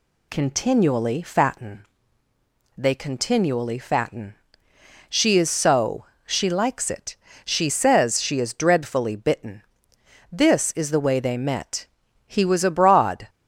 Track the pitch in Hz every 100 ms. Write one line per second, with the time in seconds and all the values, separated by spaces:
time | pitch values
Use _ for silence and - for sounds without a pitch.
0 | _ _ _ - 143 - 240 254 170 123
1 | 117 135 175 - 135 - 113 101 _ _
2 | _ _ _ _ _ _ _ - 135 135
3 | 147 127 - 240 175 123 120 123 - 135
4 | 117 110 101 104 _ _ _ _ _ -
5 | _ - 220 190 160 - 175 135 110 113
6 | _ _ - - 190 175 240 - - -
7 | - - _ - - - - - 262 233
8 | 120 - - 139 117 - 160 175 147 135
9 | 117 107 143 160 113 101 _ _ _ _
10 | _ _ _ 175 320 180 - - 147 151
11 | 143 131 123 123 139 123 - - - _
12 | _ _ _ - 185 180 185 165 190 190
13 | 107 90 - _